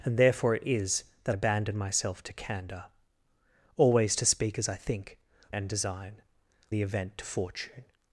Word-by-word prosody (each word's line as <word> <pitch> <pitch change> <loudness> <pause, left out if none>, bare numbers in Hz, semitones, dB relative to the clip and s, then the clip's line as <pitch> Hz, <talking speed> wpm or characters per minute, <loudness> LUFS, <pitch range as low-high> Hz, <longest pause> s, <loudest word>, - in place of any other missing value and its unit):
And 120 -3 -1
therefore 125 -2 +6
it - - -6
is 105 -8 +1 0.2
that - - 0
abandon 105 +1 0
myself 95 -2 -1
to - - -10
candour, 95 -3 -9 0.9
always 110 -4 +6
to 125 - 0
speak 110 -1 +4
as 115 - +1
I 95 - -4
think, 100 +1 -7 0.3
and 100 -1 -5
design, 100 +1 -4 0.5
the 105 -1 0
event 100 0 -4
to - - -9
fortune. 90 -3 -6
105 Hz, 155 wpm, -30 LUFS, 95-110 Hz, 0.9 s, therefore